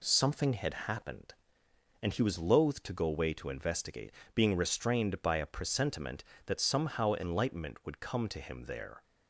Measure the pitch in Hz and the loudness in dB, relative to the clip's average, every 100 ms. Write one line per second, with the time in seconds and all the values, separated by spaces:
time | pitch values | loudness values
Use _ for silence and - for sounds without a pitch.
0 | - - 135 - 143 110 82 - - 110 | 2 4 4 2 0 2 -2 -2 -6 -6
1 | - 57 - - _ _ _ _ _ _ | -6 -12 -16 -20 _ _ _ _ _ _
2 | 110 95 107 85 85 139 156 - - 92 | -2 2 0 2 6 6 6 0 -8 -2
3 | 82 78 80 78 71 67 85 82 - 62 | 0 2 0 0 -6 -4 -4 -4 -6 -10
4 | 52 - - - 107 90 87 - 117 120 | -14 -16 -4 2 4 4 2 0 0 2
5 | 104 90 85 80 73 - 85 - 143 87 | 0 0 0 0 -2 -6 -4 0 -2 -2
6 | 67 65 - - - 98 - 135 156 - | -8 -8 -14 -18 -6 -2 2 2 0 0
7 | 107 82 87 85 127 85 76 - - - | 0 2 0 0 0 -2 -8 -8 -12 -10
8 | - 123 110 - - 64 62 60 50 55 | -4 -2 -2 -6 -8 -10 -8 -8 -8 -14
9 | _ _ | _ _